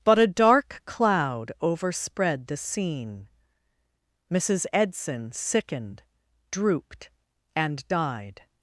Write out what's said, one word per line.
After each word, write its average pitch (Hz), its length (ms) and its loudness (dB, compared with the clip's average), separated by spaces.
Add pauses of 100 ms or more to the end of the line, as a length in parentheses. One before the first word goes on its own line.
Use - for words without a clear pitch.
But 220 140 6
a 226 80 6
dark 226 600 4
cloud 143 640 0 (100)
overspread 170 840 -2
the 147 100 -6
scene, 120 720 -6 (1040)
Missus 180 420 0
Edson 156 580 -2
sickened, 117 720 -4 (480)
drooped, - 640 -4 (440)
and 151 340 -2
died.' 123 540 -4 (200)